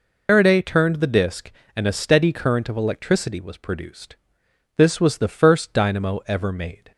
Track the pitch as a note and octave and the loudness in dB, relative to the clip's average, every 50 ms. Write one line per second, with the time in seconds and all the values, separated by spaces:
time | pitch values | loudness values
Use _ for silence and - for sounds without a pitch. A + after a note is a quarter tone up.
0 | _ _ _ _ _ - G#3 G#3+ G3 F#3+ F#3 F#3 F3+ - - E3 D#3+ E3 E3 D3+ | _ _ _ _ _ 2 4 4 6 4 4 2 0 0 0 2 2 2 0 -2
1 | D#3+ C#3+ A2+ G#2 F2+ F2 - - _ - _ _ _ _ _ A2 G#2 G2+ G2+ - | -2 2 2 2 0 0 -4 -12 _ -20 _ _ _ _ _ -2 -2 -2 -2 -4
2 | - - D#3 D3+ D#3+ E3+ - - - C3+ A#2+ A#2+ A2 - G#2+ A2+ A2 G#2+ - _ | 0 2 2 4 4 0 -2 -2 -2 -2 -2 -2 -4 -6 -6 -4 -4 -4 -4 _
3 | - - A2+ - - - G2 F2+ F2+ F2 D#2+ - - - F#2 E2 - - _ - | -2 -2 0 0 0 -8 -10 -10 -12 -14 -18 -16 -10 -8 -8 -8 -8 -16 _ -20
4 | - _ - _ _ _ _ _ _ _ _ _ _ _ _ - D#3 E3 - - | -20 _ -20 _ _ _ _ _ _ _ _ _ _ _ _ 4 4 4 4 0
5 | F3 D#3 - - A2 - - - - D#3+ E3 D#3+ - _ _ A2 G#2 G2+ G2 G2+ | 0 0 0 -2 -6 -6 0 2 4 4 4 2 -2 _ _ -2 0 0 -2 -2
6 | G2 F#2+ G2 G2+ _ - G#2 F#2+ F#2+ G2 F#2 F2+ E2+ E2 - _ _ - _ | -4 -4 -6 -6 _ -6 -6 -4 -4 -6 -6 -8 -10 -10 -12 _ _ -20 _